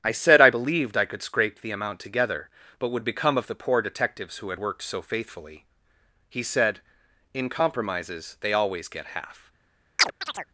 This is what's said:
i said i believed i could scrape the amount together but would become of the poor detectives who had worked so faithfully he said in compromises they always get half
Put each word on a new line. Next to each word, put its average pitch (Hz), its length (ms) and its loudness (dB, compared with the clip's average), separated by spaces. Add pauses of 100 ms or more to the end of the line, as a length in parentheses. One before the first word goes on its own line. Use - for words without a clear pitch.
i 113 80 0
said 151 300 8
i 135 80 12
believed 123 500 2
i 101 100 0
could - 160 -12
scrape - 380 -2
the 110 120 -8
amount 101 260 -8
together 104 500 -2 (300)
but 123 120 -2
would 120 140 -4
become 135 320 0
of 120 120 -2
the 110 80 -6
poor 123 260 0
detectives 104 560 -6
who 98 120 -8
had 90 100 -6
worked 101 240 -6
so 95 180 -8
faithfully 82 640 -10 (640)
he 120 140 -8
said 110 380 2 (520)
in 127 160 -4
compromises 92 920 -4
they 104 120 0
always 98 360 0
get - 180 -10
half - 380 -12 (1080)